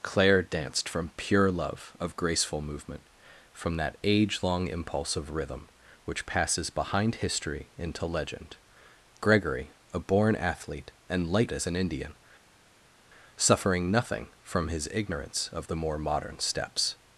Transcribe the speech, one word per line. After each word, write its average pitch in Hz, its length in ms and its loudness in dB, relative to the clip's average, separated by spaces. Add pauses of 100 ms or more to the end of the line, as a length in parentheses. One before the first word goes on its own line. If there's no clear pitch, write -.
Claire 98 380 6
danced - 480 -4
from 82 260 -4
pure 98 360 4
love - 480 -4
of 87 160 -6
graceful 82 460 0
movement, 73 420 -8 (500)
from 82 240 -4
that 76 260 -2
age 104 400 4
long 90 240 2
impulse 76 500 -4
of 80 140 -6
rhythm 71 380 -6 (360)
which - 200 -4
passes - 460 0
behind 101 440 0
history - 600 -4
into 80 280 -4
legend; 82 520 -6 (640)
Gregory, 82 520 2 (200)
a 87 60 -2
born 104 360 4
athlete - 560 -4 (180)
and 90 200 0
light 107 220 2
as 73 160 -2
an 87 80 0
Indian, 82 380 -2 (1200)
suffering 90 540 4
nothing 104 380 0 (140)
from 85 260 -2
his 80 240 -4
ignorance 92 600 -4
of 82 140 -8
the 85 100 -4
more 78 220 -2
modern 73 400 -2
steps. - 560 -2 (240)